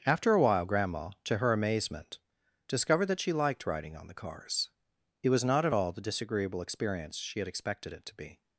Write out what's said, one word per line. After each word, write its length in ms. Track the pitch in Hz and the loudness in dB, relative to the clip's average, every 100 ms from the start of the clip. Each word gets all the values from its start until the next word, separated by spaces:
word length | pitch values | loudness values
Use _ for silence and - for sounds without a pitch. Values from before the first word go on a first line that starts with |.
After 300 | - 156 233 | 2 2 4
a 80 | 214 | 6
while 240 | 127 95 | 6 4
Grandma, 460 | 90 101 98 80 82 - | 4 2 2 -2 -6 -10
to 120 | - 107 | -2 2
her 160 | 123 | 2
amazement, 640 | 107 107 110 - 76 - - _ _ _ _ - | 2 2 0 -2 -8 -12 -20 _ _ _ _ -6
discovered 380 | 127 - 165 | -2 2 2
that 140 | 190 185 | 2 -2
she 140 | - | -2
liked 340 | 160 147 131 - | 0 0 0 -4
riding 280 | 78 76 | -4 -6
on 120 | 80 - | -12 -14
the 80 | |
cars. 560 | - - - - - - _ _ _ _ _ | -12 -10 -12 -8 -6 -6 _ _ _ _ _
It 80 | 127 | 2
was 140 | 127 | 2
not 200 | 123 139 | 4 2
at 120 | 160 | 2
all 180 | 110 90 | 2 0
the 80 | 87 | -4
disagreeable 640 | 104 - 110 107 98 90 | -6 -6 -2 -2 -2 -4
experience 560 | 87 - 110 92 78 - | -8 -4 -2 -2 -6 -10
she 220 | - 110 | -8 -6
had 100 | 92 | -6
expected 420 | - - 101 87 | -6 -6 -6 -8
it 140 | 85 - | -12 -14
to 100 | - | -14
be. 240 | 76 76 _ | -16 -16 _